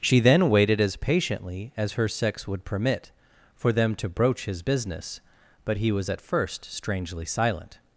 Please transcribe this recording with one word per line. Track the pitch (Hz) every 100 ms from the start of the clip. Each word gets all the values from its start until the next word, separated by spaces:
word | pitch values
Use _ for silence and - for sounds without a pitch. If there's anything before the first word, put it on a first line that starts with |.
She | - 127
then | 117 160 170
waited | 104 104 107
as | 104
patiently | - - 175 - 104 92 90 110 -
as | 107
her | - 110
sex | - 110 - -
would | 98
permit, | - 98 127 117 - _ _ _ _
for | _ 123
them | 113 113
to | 107 98
broach | 87 123 123
his | - 90
business, | 107 135 98 82 - - _ _ _ _
but | - 104
he | 110
was | 101 95
at | -
first | - 175 95 - -
strangely | - - 95 85 87 82
silent. | - 117 92 - - _